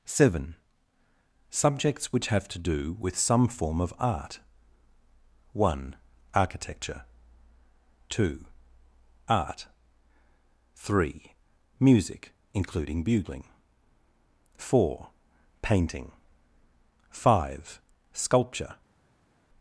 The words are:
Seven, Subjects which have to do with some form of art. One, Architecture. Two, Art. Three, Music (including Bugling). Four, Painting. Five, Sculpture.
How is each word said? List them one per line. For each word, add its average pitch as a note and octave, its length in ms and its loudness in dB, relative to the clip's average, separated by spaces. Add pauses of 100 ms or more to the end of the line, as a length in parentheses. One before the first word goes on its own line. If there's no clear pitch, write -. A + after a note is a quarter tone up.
Seven, E2 500 2 (920)
Subjects - 640 0
which B2 140 0
have G2+ 220 0
to - 100 -12
do E2 420 -2
with F2+ 180 -4
some A#2+ 300 4
form D#2+ 320 -2
of F2 180 0
art. G#2 420 -4 (1120)
One, D2 440 0 (360)
Architecture. - 720 -4 (1040)
Two, F2+ 380 -2 (840)
Art. - 380 -2 (1080)
Three, - 600 -2 (440)
Music - 540 4 (220)
(including E2 500 -4
Bugling). E2 400 -2 (1120)
Four, F#2 520 0 (540)
Painting. D#2+ 500 0 (1000)
Five, D2 680 0 (320)
Sculpture. - 640 -2 (840)